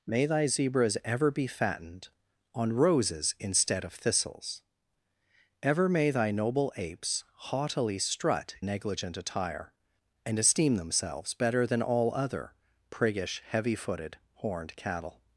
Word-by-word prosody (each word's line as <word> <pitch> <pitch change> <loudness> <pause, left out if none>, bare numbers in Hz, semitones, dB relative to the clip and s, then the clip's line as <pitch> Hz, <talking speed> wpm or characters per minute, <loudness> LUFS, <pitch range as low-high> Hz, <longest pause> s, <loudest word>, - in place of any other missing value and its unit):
May 120 +6 +2
thy 155 0 +2
zebras 130 -4 +2
ever 120 +6 +2
be 145 -1 -2
fattened 90 -7 -4 0.5
On 115 0 -1
roses 115 - +3
instead 95 -2 +3
of 90 - -12
thistles. - - 0 1.0
Ever 150 +7 +4
may 155 -5 +3
thy 110 -6 +1
noble 120 +7 0
apes 85 -3 -3 0.3
Haughtily 130 -7 -1
strut 95 - 0
negligent 100 -2 -4
attire, - - -5 0.5
And 110 -1 -2
esteem 125 +3 +6
themselves 80 -4 -1
better 120 0 +2
than 120 -1 +1
all 120 -1 +1
other 135 -1 -4 0.4
Priggish 105 -6 -1
heavy 110 0 0
footed, 85 -7 -7 0.2
horned 80 -2 -7
cattle. - - -7
115 Hz, 125 wpm, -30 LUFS, 100-135 Hz, 1.0 s, esteem